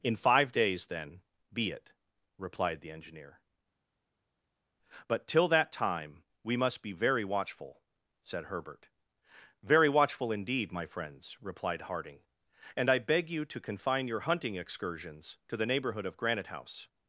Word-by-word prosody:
"In 120 -3 +1
five 135 +4 +6
days, 95 -5 +2
then, 85 +2 -9 0.3
be - - 0
it," - - -14 0.5
replied - - -3
the - - -13
engineer. 80 0 -16 1.7
"But - - -1
till 165 +3 +5
that 160 -2 +5
time 75 -3 -3 0.2
we 120 +2 0
must 130 0 0
be 105 - -7
very 110 +5 +2
watchful," 100 0 -5 0.4
said - - -7
Herbert. - - -10 0.7
"Very 155 0 +8
watchful 140 -4 +3
indeed, 110 +1 -2
my 85 -2 -5
friends," 70 -3 -10
replied - - -5
Harding; - - -8 0.5
"and 125 - +1
I 130 -1 +7
beg 160 +7 +2
you 160 -3 -3
to 130 -5 -9
confine 130 +5 -1
your 110 -3 -3
hunting 165 - -1
excursions 75 -3 -8
to 115 - -5
the 110 -1 0
neighborhood 120 -5 -1
of 95 - -6
Granite 115 -5 -1
House." - - -12
115 Hz, 145 wpm, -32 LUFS, 95-135 Hz, 1.7 s, Very